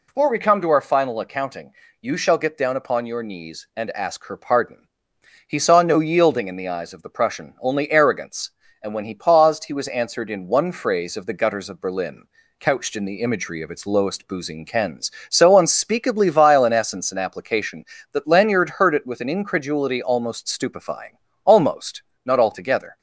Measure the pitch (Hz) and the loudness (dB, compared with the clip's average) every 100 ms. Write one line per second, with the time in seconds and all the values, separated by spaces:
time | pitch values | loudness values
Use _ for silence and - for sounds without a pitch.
0 | _ 254 294 220 208 208 170 143 - 139 | _ 0 0 2 2 2 4 2 4 0
1 | 135 110 95 139 135 - 71 _ _ _ | 0 -4 -6 -6 -6 -8 -18 _ _ _
2 | 120 160 - 165 156 - 131 131 - 120 | -8 -2 2 2 0 -2 -4 -4 -4 -4
3 | 120 120 110 90 80 80 - - 110 - | -4 -8 -8 -12 -12 -16 -14 -10 -10 -6
4 | 92 - - 95 - 123 104 52 _ _ | -8 -10 -14 -16 0 0 0 -10 _ _
5 | _ _ _ _ _ 147 - 170 170 165 | _ _ _ _ _ -4 6 6 6 2
6 | 156 170 170 127 95 92 92 87 85 92 | 2 4 4 2 -6 -8 -6 -8 -10 -14
7 | - - 113 - 76 _ 127 143 147 156 | -16 -4 -4 -4 -16 _ -4 -2 0 4
8 | 143 85 71 - - _ _ _ 107 107 | 4 0 -8 -12 -14 _ _ _ -10 -8
9 | 107 107 - 165 160 151 - 143 131 123 | -8 -4 4 6 6 2 -8 -8 -6 -4
10 | 117 - 107 101 90 123 180 170 120 92 | -4 -6 -8 -8 0 0 0 -4 -2 -2
11 | 87 107 95 95 113 101 92 87 95 92 | -4 -8 -8 -2 -2 -2 -10 -8 -6 -4
12 | 82 64 _ _ _ _ - 135 - 110 | -6 -10 _ _ _ _ -2 -2 -4 -8
13 | 98 98 117 107 - 82 76 87 101 101 | -8 -6 -4 -4 -6 -10 -10 -12 -2 0
14 | 98 - _ 92 85 80 80 117 98 65 | 0 -6 _ -10 -10 -14 -6 -4 -4 -6
15 | - - - - 170 196 165 - - 226 | -12 -12 -6 4 6 6 4 -2 -2 -4
16 | 262 214 190 151 151 143 117 113 107 95 | -2 0 2 6 6 6 4 2 -2 -8
17 | - 95 92 92 - 110 - 82 - - | -8 -6 -6 -8 -4 -4 -4 -12 -20 -20
18 | - 143 147 170 220 190 160 - 185 147 | -8 -6 4 4 4 2 0 2 2 2
19 | 123 120 123 180 202 175 139 147 135 127 | -4 -8 -4 -4 -4 -6 -4 -4 -2 -4
20 | - 123 117 110 - - 131 - - - | -2 -2 -2 -8 -10 -6 -8 -8 -12 -12
21 | 113 _ _ _ - 214 135 73 - - | -12 _ _ _ 4 6 4 -2 -14 -16
22 | _ _ 123 127 110 - 92 120 - - | _ _ -2 2 2 0 -4 -4 -4 -20